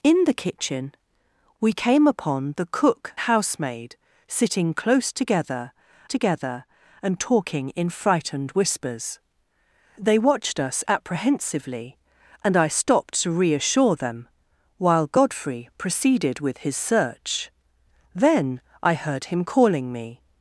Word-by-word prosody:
In 330 +6 +6
the 295 -5 +3
kitchen, 140 - -5 0.6
we 220 -1 +3
came 275 +7 +5
upon 145 - -1
the 180 - -2
cook 240 - 0
housemaid 145 - -1 0.3
sitting 185 -8 0
close 250 +6 +2
together 145 - -2 0.3
together 150 - -2 0.4
and 190 -2 -2
talking 160 - 0
in 175 0 -1
frightened 150 -7 -1
whispers. 140 - -2 0.8
They 215 +1 +4
watched 260 - +2
us 135 -3 -1
apprehensively, 145 - -2 0.4
and 200 -3 +2
I 165 -2 +5
stopped 145 - +2
to 175 - -1
reassure 175 - +3
them, 120 -3 -8 0.5
while 165 -5 +3
Godfrey 140 - 0
proceeded 185 - +1
with 135 -4 -4
his 140 -3 -4
search. 225 -2 -1 0.7
Then 135 - +3 0.2
I 175 -1 +4
heard 145 -4 -5
him 180 -1 -2
calling 180 - +3
me. 115 0 -11
170 Hz, 120 wpm, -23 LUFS, 135-225 Hz, 0.8 s, In